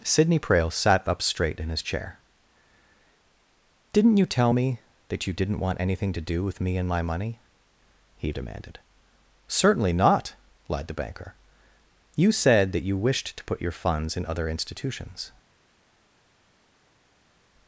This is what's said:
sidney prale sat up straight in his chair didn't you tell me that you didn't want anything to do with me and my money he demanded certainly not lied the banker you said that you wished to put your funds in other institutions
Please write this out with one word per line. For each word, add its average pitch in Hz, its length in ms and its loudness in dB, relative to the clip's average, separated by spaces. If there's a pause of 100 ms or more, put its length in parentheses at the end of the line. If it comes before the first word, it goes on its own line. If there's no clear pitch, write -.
sidney 160 360 4
prale 82 320 2
sat - 360 2
up 87 140 -2
straight - 380 -2
in 80 100 -6
his 80 140 -6
chair - 360 -8 (1700)
didn't 214 240 6
you 190 80 6
tell 120 260 2
me 123 320 0 (280)
that - 180 -6
you 95 60 -4
didn't 95 260 -2
want 90 220 -2
anything 95 320 -2
to 85 80 -6
do 85 240 -4
with 95 160 -6
me 92 160 -2
and 90 100 -2
my 87 160 -2
money 90 380 -6 (720)
he 76 160 -6
demanded - 480 -12 (680)
certainly 131 460 2
not 123 400 2 (340)
lied 73 180 -6
the 78 80 -10
banker - 400 -10 (800)
you 190 160 4
said 104 420 4
that 90 120 -2
you 98 120 0
wished 117 400 -2
to - 80 -16
put - 160 -6
your 87 120 -4
funds 80 440 -2
in 87 80 -6
other 82 240 -4
institutions - 840 -8 (2250)